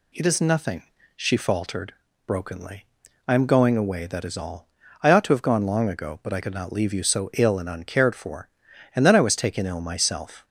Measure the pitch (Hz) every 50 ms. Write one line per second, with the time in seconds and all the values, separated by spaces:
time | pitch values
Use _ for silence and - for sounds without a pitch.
0 | _ _ _ - 160 175 165 - 165 160 165 156 - 127 92 80 _ _ _ _
1 | _ _ _ - - - 127 113 - - 98 87 87 - - 92 95 - _ _
2 | _ _ _ _ _ - 104 92 92 - 95 87 90 92 98 101 _ _ _ _
3 | _ _ _ _ _ - 127 123 135 127 139 131 127 123 120 113 104 98 92 85
4 | 85 87 - 87 - 90 - 95 80 82 82 - _ _ _ _ _ - - _
5 | - 147 175 208 - - 147 120 - 135 120 107 101 98 101 110 117 104 87 -
6 | 82 76 78 - _ 107 95 95 - 107 95 95 92 - 90 101 110 101 101 95
7 | 87 - - 101 98 95 - - 120 110 101 92 85 87 85 85 87 - - 135
8 | 131 123 - - - - 76 87 - _ _ _ _ _ - - - _ _ -
9 | 131 170 214 208 135 104 - - - 104 - - 98 92 90 85 85 85 85 87
10 | - - 98 78 76 - - - _ _